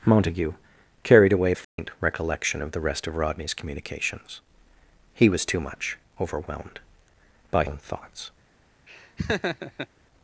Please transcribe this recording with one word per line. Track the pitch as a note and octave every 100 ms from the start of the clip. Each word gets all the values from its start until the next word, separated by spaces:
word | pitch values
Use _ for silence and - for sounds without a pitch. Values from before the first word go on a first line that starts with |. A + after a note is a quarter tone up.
Montague | - G#2+ F2 E2+ D#2 - _ _ _ _
carried | - A#2 G2
away | G2 F#2
a |
faint | F2+ - - - -
recollection | E2 - E2 D#2+ - -
of | D2
the | E2
rest | D#2 C#2+ -
of | D#2+
Rodney's | D#2 D#2 D2
communications; | - D2+ C#2+ - C#2+ - - - - _ _ _ _ _ _ _
he | - A2+
was | F2
too | - F2+
much | C#2 - - - _ -
overwhelmed | F2+ D#2 - C#2+ - - - _ _ _ _ _ _
by | F2
own | D2+ D2+
thoughts. | - - - - - _ _ _ _ _ - - - - - G#3 F3+ D#3 C3 - C#3+ _ _ _